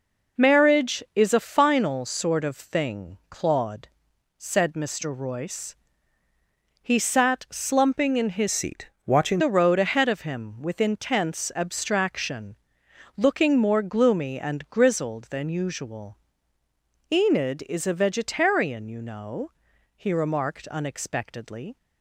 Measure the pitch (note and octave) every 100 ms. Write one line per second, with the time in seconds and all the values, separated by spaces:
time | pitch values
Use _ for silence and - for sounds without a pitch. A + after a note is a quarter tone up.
0 | _ _ _ - C4+ C#4+ D4 D4 B3+ -
1 | - - G#3+ A#3 - - D4 C#4 F3+ C3
2 | B2+ - E3+ D#3+ D3+ C3+ - E3+ C#3 G2+
3 | F2+ F#2+ _ - E3+ C#3+ A2+ G#2+ - _
4 | _ _ _ _ - G3+ E3+ D#3 D3 -
5 | D#3+ C3 C3+ B2 C3 - - - _ _
6 | _ _ _ _ _ _ _ _ - A#3+
7 | - C4 B3+ B3+ - - - C4+ C4+ C4
8 | C#4+ B3+ A3+ F3+ G#3 - - - - _
9 | - C3 - F#3 D4+ F#3+ F3 F3+ F#3+ C#4
10 | C4 G#3 E3 B2+ A2 A2 D#3 - G#3+ G#3+
11 | - A#3+ E3 D#3+ - - F3 - - G#3
12 | F#3+ - - B2+ G#2 G#2+ _ _ _ -
13 | - - B3+ - D4+ C#4 G#3 G#3+ G3 A3
14 | B3 F#3+ C3+ C3 D3 D3 D3 A3 B3+ A#3
15 | B2+ A2+ A2+ C3+ D3+ F3 F#3 - A#2+ A2
16 | G#2 G2+ _ _ _ _ _ _ _ _
17 | _ E4+ G#4 A#3+ C3 C3+ - E3+ F#3+ F3
18 | G3+ G#3 - - F4 G4 E3+ A2+ G#2+ A2+
19 | A#2 G#2+ G#2 C#3 D4+ _ _ _ _ _
20 | G#3 E3 D3+ D3+ C3+ - - D#3 D3 -
21 | - C3 - A#2+ A2 G#2+ E3 C4 _ _